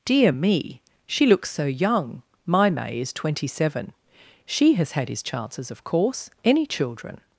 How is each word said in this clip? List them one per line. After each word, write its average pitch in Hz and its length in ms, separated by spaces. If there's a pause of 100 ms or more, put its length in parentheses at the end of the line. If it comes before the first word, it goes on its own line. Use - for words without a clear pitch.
"Dear 247 280
me! 156 520 (240)
She - 200
looks 208 260
so 147 140
young! 139 580 (220)
My 190 240
May 117 300
is 127 120
twenty 147 360
seven. 147 460 (520)
She 311 280
has 175 180
had 131 180
his 113 120
chances, 120 480
of - 140
course. 190 460 (140)
Any 294 220
children?" - 540 (200)